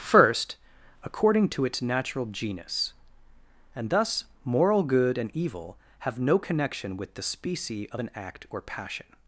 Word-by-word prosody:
First, - - +7 0.5
according 215 -2 +4
to 135 - -2
its 130 0 -1
natural 125 +1 -1
genus; 100 -4 -3 0.8
and 115 -2 -6
thus 220 +3 +2 0.2
moral 175 +11 +4
good 125 -2 +3
and 115 -3 -3
evil 95 - -5 0.2
have 130 -2 -5
no 135 +8 +5
connection 145 - -3
with 100 -1 -9
the - - -11
specie 115 - -3
of 120 - -5
an 115 -3 -4
act 95 -4 -11
or - - -8
passion. - - -8
125 Hz, 150 wpm, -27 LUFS, 110-160 Hz, 0.8 s, First